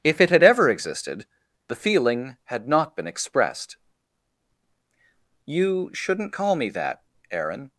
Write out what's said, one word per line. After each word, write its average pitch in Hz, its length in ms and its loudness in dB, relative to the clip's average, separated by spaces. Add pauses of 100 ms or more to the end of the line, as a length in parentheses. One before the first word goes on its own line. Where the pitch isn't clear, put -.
If 160 160 0
it 180 120 6
had 175 100 6
ever 202 280 6
existed, 82 580 -6 (400)
the - 80 -6
feeling 127 720 0
had 117 200 -8
not 151 300 0
been 82 100 -8
expressed. - 680 -4 (1700)
"You 185 500 -2
shouldn't 208 380 -4
call 196 240 0
me 120 140 -2
that, 73 340 -6 (260)
Aaron." 90 380 -6 (120)